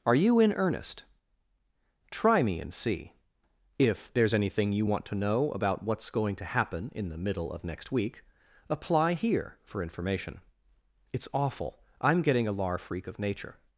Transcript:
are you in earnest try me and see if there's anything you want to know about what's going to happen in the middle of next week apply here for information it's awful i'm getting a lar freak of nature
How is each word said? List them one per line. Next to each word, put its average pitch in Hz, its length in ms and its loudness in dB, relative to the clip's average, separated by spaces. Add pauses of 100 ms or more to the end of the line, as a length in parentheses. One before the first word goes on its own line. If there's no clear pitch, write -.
are 117 120 4
you 226 240 6
in 220 140 6
earnest - 500 -2 (1040)
try 220 320 4
me 95 180 2
and 76 140 -8
see - 400 -4 (640)
if 117 360 2
there's 113 200 4
anything 104 400 2
you 107 140 2
want 104 220 0
to 104 100 -6
know 107 340 0
about 98 320 -2
what's 107 260 -4
going 104 280 -2
to - 80 -10
happen 107 500 -4
in 98 140 -4
the 78 80 -8
middle 90 360 -4
of 82 120 -10
next 82 260 -8
week 120 320 -2 (480)
apply 160 440 0
here 202 500 -2
for - 180 -6
information 90 580 -4 (720)
it's - 220 -6
awful 139 480 -4 (180)
i'm 160 220 4
getting 123 240 2
a 104 60 -2
lar 92 260 -2
freak - 300 -6
of 95 100 -12
nature 101 380 -4 (200)